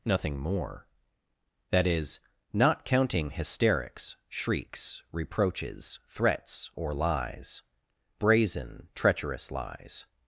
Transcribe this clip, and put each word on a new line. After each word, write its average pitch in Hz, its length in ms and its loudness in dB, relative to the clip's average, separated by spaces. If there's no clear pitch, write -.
Nothing 82 320 0
more 73 500 -4
that 90 180 4
is, 82 320 0
not 123 300 2
counting 127 460 2
hysterics, - 880 0
shrieks, - 840 -4
reproaches, 80 960 -2
threats, - 680 0
or 78 180 -2
lies 71 680 -2
brazen, 107 760 2
treacherous - 560 2
lies. - 560 -6